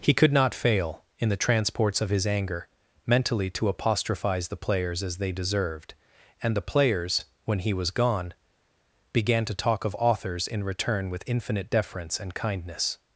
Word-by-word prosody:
He 145 Hz, -, +5 dB
could 155 Hz, -2 st, +6 dB
not 135 Hz, -2 st, +5 dB
fail, 95 Hz, -10 st, +1 dB, 0.2 s
in 115 Hz, -, +1 dB
the 100 Hz, -, +1 dB
transports 110 Hz, -2 st, +2 dB
of 110 Hz, -, 0 dB
his 100 Hz, -2 st, +2 dB
anger, 95 Hz, -4 st, -2 dB, 0.4 s
mentally 120 Hz, -5 st, +2 dB
to 105 Hz, -, -1 dB
apostrophize 95 Hz, -1 st, 0 dB
the -, -, -8 dB
players 90 Hz, -3 st, -1 dB
as 90 Hz, -1 st, -4 dB
they 95 Hz, -2 st, -1 dB
deserved: 90 Hz, -4 st, -2 dB, 0.5 s
and 115 Hz, -2 st, 0 dB
the 100 Hz, -, -3 dB
players, 105 Hz, -11 st, +2 dB, 0.2 s
when 105 Hz, -3 st, 0 dB
he 105 Hz, +3 st, 0 dB
was 90 Hz, -2 st, -1 dB
gone, 100 Hz, -6 st, 0 dB, 0.8 s
began 115 Hz, 0 st, +3 dB
to 105 Hz, -, -4 dB
talk 110 Hz, +2 st, 0 dB
of 105 Hz, -2 st, -2 dB
authors 100 Hz, -7 st, +1 dB
in 105 Hz, -3 st, -4 dB
return 95 Hz, 0 st, -1 dB
with 90 Hz, 0 st, -6 dB
infinite 105 Hz, -5 st, -2 dB
deference 95 Hz, -6 st, -1 dB
and 95 Hz, -3 st, -9 dB
kindness. 90 Hz, -6 st, -2 dB
100 Hz, 170 wpm, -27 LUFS, 90-115 Hz, 0.8 s, could